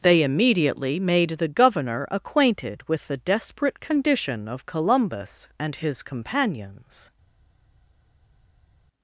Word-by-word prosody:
They 175 Hz, -3 st, +7 dB
immediately 145 Hz, -, +2 dB
made 175 Hz, -3 st, +2 dB
the 160 Hz, 0 st, -2 dB
governor 150 Hz, -, +2 dB
acquainted 235 Hz, +5 st, 0 dB
with 160 Hz, -1 st, -3 dB
the 140 Hz, -, -4 dB
desperate 220 Hz, -, -2 dB
condition 265 Hz, -, 0 dB
of 125 Hz, +3 st, -9 dB
Columbus 180 Hz, -, -1 dB
and 150 Hz, -1 st, -4 dB
his 150 Hz, -5 st, -4 dB
companions. 125 Hz, -, -5 dB
165 Hz, 100 wpm, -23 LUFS, 135-225 Hz, -, They